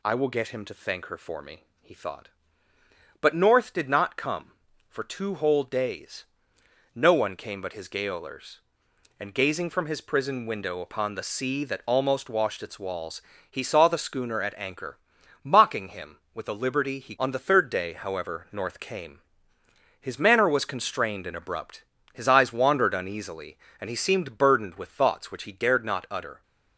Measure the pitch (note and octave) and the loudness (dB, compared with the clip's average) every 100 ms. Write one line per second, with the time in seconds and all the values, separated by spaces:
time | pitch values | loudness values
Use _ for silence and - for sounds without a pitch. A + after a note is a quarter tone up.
0 | G#2 A#2+ C3+ A#2+ A2 A2+ G2 G#2 - F2+ | 0 0 0 -2 -4 -8 -12 -8 -6 -6
1 | - F2 - D#2+ C#2+ D#2+ _ _ _ - | -8 -12 -8 -10 -10 -20 _ _ _ -10
2 | E2+ C#2+ - _ _ _ _ _ _ _ | -10 -10 -18 _ _ _ _ _ _ _
3 | _ _ D3+ D#3+ G3 B3 - - C3+ C#3+ | _ _ 2 6 6 6 4 -6 2 2
4 | F3 - C#3 F2 D#2+ _ _ _ _ - | 2 -2 -4 -6 -8 _ _ _ _ -12
5 | - - G3 E3+ D3+ D3 C3 B2+ B2+ E2 | -10 -6 -6 0 2 2 2 -2 -2 -4
6 | D2 - - _ _ _ _ _ _ A#2 | -14 -20 -20 _ _ _ _ _ _ 4
7 | D3+ D#3+ G#2 F#2 A2+ G2 F#2 G#2+ F2 G2 | 6 6 4 -2 -10 -8 -8 -10 -8 -4
8 | G2+ F2 D#2 C#2 - - _ _ _ _ | -4 -4 -8 -14 -18 -20 _ _ _ _
9 | _ _ G2+ G2 C#3+ D#3 E3+ - D#3 D#3 | _ _ -6 0 2 2 -2 -4 -4 -8
10 | - C#3+ C3 C3 A2+ G#2+ F#2+ F2+ F2 - | -2 -2 0 -6 -4 -4 -4 -6 -8 -4
11 | G#2 G2 - - C3 C3+ C#3 F#2+ - B2+ | -4 -4 -8 -6 -4 -4 -4 -6 0 2
12 | C#3 C3+ - A2 G#2+ - G#2 - F#2+ F2 | 2 -2 -2 -2 0 -2 -12 -10 -8 -6
13 | E2 - _ - _ C3+ B2+ D#3 E3 E3 | -8 -12 _ -20 _ -6 2 6 6 4
14 | - C3+ B2 A2 G2+ - G2 F2+ D#2 - | -4 -6 -4 -4 -4 -6 -10 -10 -12 -14
15 | _ _ _ - C#3 F#3+ G#3 A2 F#2+ F#2 | _ _ _ -16 4 6 6 2 -8 -12
16 | D2+ D#2 _ A2+ A2 G#2 B2+ C#3 C3+ C3+ | -14 -18 _ -10 -6 -2 0 0 -2 -6
17 | - A2 C3+ C3 - F#3+ C#3+ G#2 F2 D#2+ | -10 -4 -2 -2 4 4 4 -2 -2 -6
18 | G2 F#2+ F2+ E2+ - G2+ F#2 - - G#2+ | -4 -4 -4 -8 -8 -6 -6 -6 -12 -10
19 | E2 C#2 _ _ _ _ _ _ _ _ | -12 -16 _ _ _ _ _ _ _ _
20 | C3+ A#2+ G3+ A#3 G3 C#3+ - C3 - - | -10 2 4 6 6 2 0 -6 -6 -2
21 | A2+ G2+ F2 F2 E2+ E2+ - - _ _ | -2 -2 -8 -8 -6 -6 -8 -18 _ _
22 | _ - A#2+ C3 B2+ A#2 C3 D3 G#2+ F#2 | _ -4 4 6 4 4 4 4 2 0
23 | F#2 G#2 F#2+ D#2+ D2+ - - _ G#2 A#2+ | -4 -8 -8 -12 -14 -18 -20 _ -8 -4
24 | - F#3+ C#3 A2 C#3 C3 G2+ E2+ F2+ - | 2 2 0 2 4 4 0 -8 -12 2
25 | C3 D#2+ - F#2 - F#2 A#2+ B2+ A2 F#2+ | 2 2 -10 -12 -12 -2 2 2 0 -4
26 | - F#2+ D2+ - _ _ _ | -4 -8 -8 -16 _ _ _